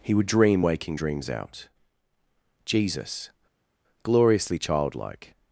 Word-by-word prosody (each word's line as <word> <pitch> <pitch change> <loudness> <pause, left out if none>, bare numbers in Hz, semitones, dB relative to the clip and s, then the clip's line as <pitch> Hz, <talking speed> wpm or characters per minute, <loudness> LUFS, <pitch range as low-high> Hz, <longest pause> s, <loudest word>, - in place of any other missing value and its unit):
He 110 - -2
would 105 0 +2
dream 105 -2 +4
waking 80 -2 -1
dreams 75 -2 -5
out - - -10 1.0
Jesus, 105 -5 -3 0.7
gloriously 110 -6 +3
childlike. 75 -4 -5
95 Hz, 100 wpm, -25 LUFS, 80-110 Hz, 1.0 s, dream